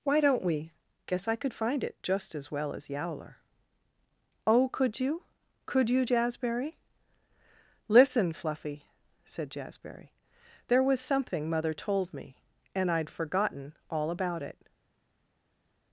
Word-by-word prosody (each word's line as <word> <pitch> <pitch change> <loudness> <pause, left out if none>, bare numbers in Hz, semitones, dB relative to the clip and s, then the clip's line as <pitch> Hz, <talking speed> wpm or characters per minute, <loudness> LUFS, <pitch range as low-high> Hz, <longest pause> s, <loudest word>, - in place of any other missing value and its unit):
"Why 290 +1 +4
don't 285 -4 +4
we? 160 -2 -2 0.3
Guess 180 +2 -3
I 225 - +2
could 260 +1 -3
find 240 +4 -1
it - - -4
just 190 -1 -2
as 150 -1 -7
well 145 0 -3
as 145 - -11
Yowler." 150 +4 -6 1.1
"Oh, 240 +4 +7
could 255 -3 0
you? 290 +7 -1 0.4
Could 260 -3 +3
you, 255 0 +3
Jazbury?" 240 +4 0 1.1
"Listen, 235 -5 +7
Fluffy!" 150 -2 -6 0.4
said - - -6
Jazbury. - - -11 0.6
"There 255 +2 +5
was 265 -1 +3
something 255 - -1
mother 160 -1 0
told 190 +2 -2
me, 130 - -11 0.4
and 185 -2 +1
I'd 160 -2 0
forgotten 165 -4 -2 0.2
all 155 0 -1
about 175 -2 -2
it. 140 - -11
195 Hz, 130 wpm, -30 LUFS, 160-255 Hz, 1.1 s, Oh